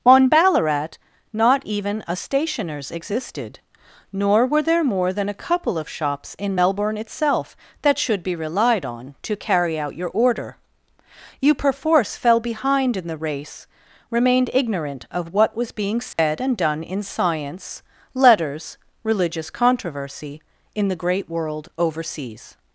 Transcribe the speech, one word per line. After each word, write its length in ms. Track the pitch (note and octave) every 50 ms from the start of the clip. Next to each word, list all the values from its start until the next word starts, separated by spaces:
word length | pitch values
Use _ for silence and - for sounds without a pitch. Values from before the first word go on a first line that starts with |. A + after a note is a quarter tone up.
| _
On 240 | B3+ C4 C4 C4
Ballarat 680 | B3+ D4+ D#4 F4+ F#4+ F4 B3+ D#3+ D#3 D3 C#3+ D3+ E3 - _ _ _ _ _ _ _
not 320 | - G#3+ A3 A#3+ C4+ C4+ -
even 400 | - G#3 G3+ F#3+ G3+ G3+ A3 -
a 80 | - F3+
stationer's 760 | - - - C#4 C4+ D#4+ D#4+ - - F#3+ E3 D3+ D3 C#3 -
existed; 680 | - E3+ - - G3+ B3+ B3+ - - D3+ A#2+ G#2+ - - _ _ _ _ _ - - - _ _
nor 360 | - F#3+ G3+ G3+ G3+ A3 B3
were 160 | B3 C#4+ D4+ C#4+
there 200 | E4 E4 E4+ D#4+
more 300 | C4 G3+ F#3 F3+ F3+ F#3
than 160 | G3+ G3 G3+
a 140 | G3 - -
couple 340 | - E4+ F4 - B3 F#3
of 100 | D#3+ D3+
shops 480 | - - - D#3+ C#3+ C#3+ - - - - -
in 180 | G3+ G3 F#3+
Melbourne 420 | F#3 F3+ F#3+ G3 G3 G#3 G#3+ A3
itself 600 | G#3+ A3+ - - - D4+ D4 C4 E3 C#3+ - - _ - - _ _
that 180 | - D4 C#4 -
should 240 | - - A3 F#3
be 140 | E3 F#3 F3
relied 480 | D#3+ D#3+ D#3 D#3+ F#3+ A3+ B3 A#3 F#3+ C#3+
on 300 | B2+ A#2 A#2 B2+ C#3+ C#3+ _
to 120 | - - G#3
carry 420 | G3+ - - G3 F3 F3 E3+ D#3+
out 200 | D#3 D3 C#3+ A#2+
your 120 | D3+ F3+ E3+
order. 480 | - G3+ A#3+ B3+ A3+ - B2 A2+ - _ _ _ _ _ _ _ _ _ _ _ - - - - - _
You 120 | - C#4+
perforce 600 | D4 - - C#4+ C4 - - D#4 E4 C#4+ G#3 - -
fell 240 | - - A#3+ A#3 A#3
behind 560 | G#3+ A#3+ A3 - - C4+ C#4 C4+ C4+ B3+ A3+
in 140 | G3 E3 E3+
the 80 | D#3+
race, 500 | D3+ D#3+ D#3 D3 C#3 D3 - - - - _ _ _ _ _ _ _ _ _
remained 400 | A#3 A#3+ B3 B3+ B3 B3+ B3+ - -
ignorant 540 | C4 B3+ A3+ G#3+ F3 D#3 C#3+ C#3 D#3+ - _
of 240 | - F3+ E3+ E3 E3+
what 220 | G3+ A3 A3 -
was 160 | A3+ A#3+ A3+
being 280 | - - G3+ G3 G#3+ A#3
said 400 | - - - - D#3+ D#3 D3+ -
and 160 | B3 C4+ B3
done 280 | - F3 D#3 D3+ D3+ D#3+
in 180 | - F3+ G3+
science, 800 | G3+ - - - G3+ F3 D#3+ D#3 D3 C#3 D#3 F#3 - - - - _ _ _ _ _ _ _
letters, 640 | B3+ C4+ B3+ A3+ F3 E3 C#3+ C#3+ D#3 - - - _ _ _ _ _ _
religious 460 | A3 A3 G3 F3+ E3 D#3+ E3 D#3 -
controversy 960 | - - A#3+ B3 B3+ A#3+ - E3+ C#3 C#3+ C#3 C#3 - - D#3 C#3+ C#3+ D#3 _ _ _ _ _ _ _
in 140 | G#3+ G#3 G3
the 80 | F#3
great 340 | E3 F3 F3 F3+ G3 - -
world 400 | E3 E3 D#3+ D#3 D3+ D#3 D3+ - _ -
overseas. 800 | E3+ E3 D3+ D#3+ D#3+ - - - C3+ A#2+ A2 A2+ - - - _ _ _